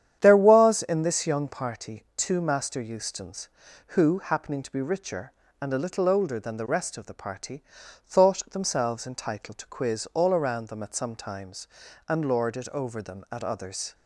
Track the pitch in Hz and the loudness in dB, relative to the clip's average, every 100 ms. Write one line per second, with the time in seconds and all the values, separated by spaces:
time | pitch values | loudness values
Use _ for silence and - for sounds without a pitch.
0 | _ _ 202 202 202 220 226 214 - 160 | _ _ 8 10 10 10 8 4 -2 0
1 | 160 165 165 143 143 - 127 113 - 107 | 0 -2 -2 -2 -4 -6 -8 -8 -14 -14
2 | _ - - 180 165 139 - 135 113 113 | _ -8 -2 -2 0 -2 -4 -8 -8 -8
3 | - - 92 95 - _ - - _ - | -10 -10 -12 -14 -18 _ -20 -20 _ 4
4 | 156 185 - 156 - 143 - 135 135 190 | 4 4 -2 -4 -2 -8 -6 -6 -4 -4
5 | - 95 113 _ _ _ 143 131 175 - | -6 -10 -10 _ _ _ -4 -2 -2 0
6 | 180 196 185 117 117 110 113 170 - - | 2 2 0 -4 -6 -8 -2 -2 -4 -12
7 | 101 - 104 95 - 135 _ - - - | -16 -12 -10 -10 -12 -14 _ -20 -20 -20
8 | _ - 190 190 - 190 190 143 117 117 | _ 6 6 4 -8 -6 -2 0 -2 -4
9 | 127 127 - 107 - - - - 123 110 | -10 -8 -8 -8 -10 -16 -16 -4 -2 -2
10 | - 160 180 180 139 117 113 110 104 - | -4 0 2 2 0 -4 -8 -10 -8 -6
11 | 123 113 - 98 95 92 - - - - | -8 -8 -10 -10 -12 -16 -18 -20 -20 -20
12 | - 160 147 120 117 120 123 147 127 113 | -4 -2 2 2 0 -4 -8 -6 -6 -8
13 | 98 95 - 120 98 107 92 95 - - | -10 -14 -12 -8 -6 -6 -8 -10 -12 -12